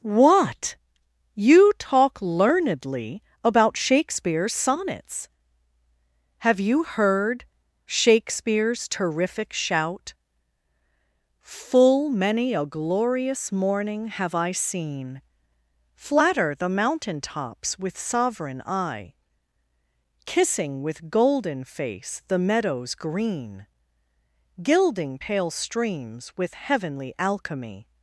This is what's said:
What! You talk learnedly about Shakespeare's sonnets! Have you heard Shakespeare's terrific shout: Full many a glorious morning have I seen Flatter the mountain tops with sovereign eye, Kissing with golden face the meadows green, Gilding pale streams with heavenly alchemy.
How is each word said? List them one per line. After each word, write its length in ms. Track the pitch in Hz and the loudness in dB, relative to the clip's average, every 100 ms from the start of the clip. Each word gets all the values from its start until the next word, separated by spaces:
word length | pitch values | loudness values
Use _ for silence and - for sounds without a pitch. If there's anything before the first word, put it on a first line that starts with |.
What! 760 | 220 208 277 381 233 - - - _ _ _ _ _ | 2 6 8 8 4 -4 -12 -12 _ _ _ _ _
You 380 | 214 214 339 415 415 | 0 6 8 8 4
talk 420 | - 262 269 - | 2 4 4 2
learnedly 1000 | 190 170 208 359 302 143 135 131 113 180 _ _ | -4 2 4 4 2 -2 -4 -6 -6 -12 _ _
about 340 | 233 233 220 - | 2 4 4 2
Shakespeare's 760 | - 269 330 - 180 160 202 | 2 2 2 -4 -2 0 -2
sonnets! 760 | - - 294 381 - _ - - _ _ _ _ _ _ _ _ _ _ _ | -2 -2 -2 -4 -8 _ -14 -14 _ _ _ _ _ _ _ _ _ _ _
Have 200 | 226 190 | 0 0
you 240 | 202 285 | 2 0
heard 640 | 330 - 202 196 208 247 - _ _ _ | 0 0 2 2 -2 -6 -12 _ _ _
Shakespeare's 1000 | - - - 226 - - - 214 220 240 - | -8 2 4 4 2 -6 0 0 0 -2 -8
terrific 680 | - 180 156 180 - 214 | -4 -2 0 -2 -4 -8
shout: 640 | - - 170 160 190 - _ _ _ _ _ _ _ _ _ _ _ _ _ | -6 -2 0 0 -6 -14 _ _ _ _ _ _ _ _ _ _ _ _ _
Full 680 | - - - 254 254 269 302 | -20 -20 2 6 6 6 0
many 460 | 226 190 220 254 | 0 0 0 0
a 100 | 190 | -2
glorious 840 | 147 156 160 190 233 254 262 269 - | -2 -4 -2 0 0 -2 -4 -6 -4
morning 560 | 190 190 202 208 214 220 | -2 0 0 -4 -6 -8
have 260 | - 180 | -6 -4
I 200 | 170 170 | -2 -2
seen 680 | 180 - 185 160 139 127 131 _ _ _ _ _ _ _ | -2 -4 -4 -6 -6 -8 -12 _ _ _ _ _ _ _
Flatter 640 | _ - 285 320 302 160 | _ 0 2 2 2 -2
the 140 | 143 180 | -2 -2
mountain 520 | 190 233 320 214 151 | 0 0 -2 -6 -8
tops 560 | - 156 127 - - - | -8 -8 -8 -8 -10 -6
with 180 | 185 | -8
sovereign 680 | - - 240 247 220 147 131 | -8 -4 -2 -2 -4 -10 -8
eye, 480 | - 190 175 110 90 _ _ _ _ _ _ _ _ _ _ _ | -6 -4 -4 -6 -12 _ _ _ _ _ _ _ _ _ _ _
Kissing 560 | - - 370 - 151 135 | -4 0 0 0 -4 -4
with 300 | 151 156 165 | -6 -8 -2
golden 520 | 220 254 285 190 135 | 2 4 2 -2 -6
face 600 | 131 - 131 92 - - _ | -10 -6 -6 -6 -12 -14 _
the 120 | 185 | 0
meadows 560 | 185 220 214 127 123 | 2 0 0 -4 -6
green, 720 | - 160 175 226 170 113 95 95 _ _ _ _ _ _ _ _ - | -8 -6 -4 -4 -4 -8 -14 -18 _ _ _ _ _ _ _ _ -8
Gilding 560 | 175 339 370 196 143 131 | 2 4 4 0 -6 -8
pale 340 | - 202 170 | -4 -2 -2
streams 800 | - - 233 233 165 117 117 - - | -4 -6 -4 -4 -4 -8 -12 -14 -6
with 160 | 180 | -6
heavenly 600 | - - 269 180 139 131 - | -6 -2 -2 0 -6 -8 -4
alchemy. 720 | 190 202 - 147 117 98 - _ | -2 -2 -6 -8 -8 -14 -20 _